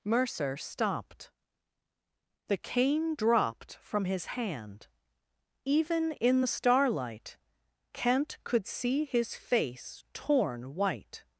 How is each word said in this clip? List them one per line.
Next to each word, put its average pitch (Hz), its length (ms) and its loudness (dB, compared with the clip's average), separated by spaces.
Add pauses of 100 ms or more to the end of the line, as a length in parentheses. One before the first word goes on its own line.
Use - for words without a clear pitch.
Mercer 208 540 0
stopped. - 720 -4 (1160)
The 196 100 0
cane 302 600 0
dropped 214 640 0
from 208 240 -2
his 185 220 -2
hand. 120 640 -6 (760)
Even 320 480 2
in 254 300 2
the 262 60 0
starlight 220 920 0 (560)
Kent 254 520 0
could 226 220 0
see 269 380 -2
his 240 300 0
face - 760 -2
torn 139 600 0
white. 165 520 -2 (140)